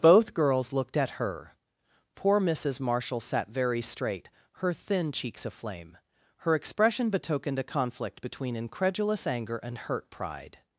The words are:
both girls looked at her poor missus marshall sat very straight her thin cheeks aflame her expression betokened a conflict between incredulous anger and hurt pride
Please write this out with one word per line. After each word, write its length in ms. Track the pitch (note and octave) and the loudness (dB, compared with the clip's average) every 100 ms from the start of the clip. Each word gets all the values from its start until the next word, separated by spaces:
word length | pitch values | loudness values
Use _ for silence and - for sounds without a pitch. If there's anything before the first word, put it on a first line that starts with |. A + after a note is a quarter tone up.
both 320 | D#3+ F#3+ A3 | 10 8 6
girls 400 | - C#3+ C3 B2+ | 2 2 2 0
looked 240 | C3+ B2+ D3+ | -2 0 0
at 240 | C3+ - | 0 -2
her 320 | A2+ E2 D2 _ _ _ _ _ _ | -4 -4 -12 _ _ _ _ _ _
poor 240 | - G3 G3+ | -2 2 4
missus 400 | F#3 D#3+ C#3+ C3 | 2 0 -2 -2
marshall 400 | C3 B2 - A#2+ | 0 0 -2 -6
sat 300 | - B2+ G2 | -2 -2 -2
very 320 | B2 B2+ A#2+ | -2 0 0
straight 480 | A#2 - A#2+ F#2+ - _ _ | -4 -4 -4 -4 -10 _ _
her 200 | - F#3 | -4 -4
thin 380 | E3+ - F#3+ D#3+ | -4 -2 0 0
cheeks 340 | - A#2+ - | -4 -6 -6
aflame 500 | A2+ - A2 F2+ E2 D#2 _ _ _ _ | -10 -8 -8 -8 -12 -20 _ _ _ _
her 180 | E3 | 0
expression 560 | D#3 - - A3 A3 A#3 | 0 -2 2 2 2 -2
betokened 480 | F#3 - C#3+ C#3+ C3+ | -2 0 -2 0 -4
a 40 | |
conflict 600 | B2+ D3+ B2 - A2 - | -2 -2 -2 -2 -8 -6
between 340 | B2 - C3 A#2 | -10 -6 -4 -4
incredulous 680 | A#2 - F#3+ F#3+ G#3 G#3+ D#3+ | -6 -2 -2 0 -2 -2 -2
anger 320 | A#2+ A2 A#2 | -4 -4 -6
and 180 | B2 A#2+ | -6 -10
hurt 340 | - B2+ _ | -4 -6 _
pride 500 | - F2+ C#2+ D2 - _ | -8 -8 -8 -14 -20 _